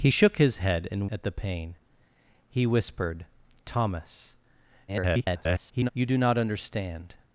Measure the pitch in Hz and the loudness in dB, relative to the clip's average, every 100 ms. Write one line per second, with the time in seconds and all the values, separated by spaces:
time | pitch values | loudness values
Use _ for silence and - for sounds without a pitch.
0 | 139 - 208 - 143 - 95 85 82 101 | 4 6 4 6 2 4 0 0 -2 -4
1 | 101 107 107 - 101 87 82 82 _ _ | -4 -4 -4 -4 -6 -6 -8 -14 _ _
2 | _ _ _ _ _ 123 123 120 - - | _ _ _ _ _ -2 2 2 0 -4
3 | 87 82 - - - - - 120 110 85 | -6 -6 -14 -20 -20 -20 -6 -2 0 -2
4 | - - - - _ _ _ - - 98 | -8 -16 -16 -20 _ _ _ -20 -6 -2
5 | 90 85 92 90 - 90 - - 123 123 | 2 2 0 -2 0 -2 -2 -2 -2 -2
6 | 123 131 123 120 113 104 - 107 92 80 | 0 2 4 2 0 -2 -4 -6 -6 -8
7 | 87 - _ | -12 -20 _